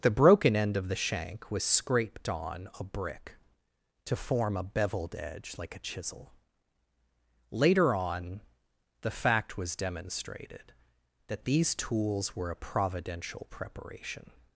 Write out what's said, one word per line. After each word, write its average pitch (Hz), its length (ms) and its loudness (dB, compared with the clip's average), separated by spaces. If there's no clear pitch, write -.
The 120 100 4
broken 143 440 8
end 104 220 2
of 92 120 -2
the 95 60 0
shank - 560 -6
was 101 120 -2
scraped - 640 2
on 85 420 -6
a - 40 -6
brick 95 520 -8
to 127 100 -2
form 110 420 0
a 92 60 -2
beveled 98 520 -2
edge 78 440 -10
like 87 160 -10
a 92 60 -14
chisel. - 520 -8
Later 160 420 6
on, 90 480 -2
the 113 100 -2
fact - 460 0
was 90 180 -4
demonstrated - 1000 -8
that - 180 -8
these 156 300 4
tools 107 600 -2
were 90 140 -4
a 85 60 -4
providential 90 960 -4
preparation. - 800 -12